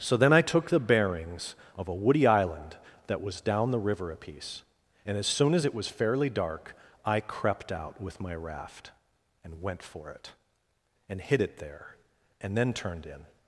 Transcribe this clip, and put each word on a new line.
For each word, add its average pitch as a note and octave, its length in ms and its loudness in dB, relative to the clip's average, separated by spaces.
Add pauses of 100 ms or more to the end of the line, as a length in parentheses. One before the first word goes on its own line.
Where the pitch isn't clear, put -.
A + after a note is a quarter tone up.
So - 160 2
then C#3 160 8
I D#3+ 80 8
took E3 300 0
the E3+ 100 4
bearings F#2 760 2 (200)
of F#2 120 -6
a F2+ 40 -6
woody B2+ 320 4
island E2+ 520 4 (320)
that G2 120 -2
was F#2+ 200 -8
down G#2+ 320 0
the A#2 80 0
river G2 320 -2
a D#2 40 -12
piece, - 460 -14 (440)
and G#2 100 -4
as G2+ 100 -4
soon C#3+ 280 2
as E3 120 2
it C#3+ 80 0
was G#2+ 160 -6
fairly B2+ 420 0
dark E2+ 460 -6 (300)
I G#2+ 140 2
crept - 500 -2
out E2 320 -8
with F#2+ 180 -10
my F2+ 140 -6
raft D#2+ 560 -12 (540)
and E2 180 -14
went F#2 220 -6
for D2+ 260 -14
it, - 220 -16 (760)
and F#2+ 140 -8
hid C3+ 180 2
it - 180 0
there, D2 380 -14 (440)
and G2+ 180 -2
then A#2+ 160 2
turned E2+ 320 -6
in. D2 200 -14 (220)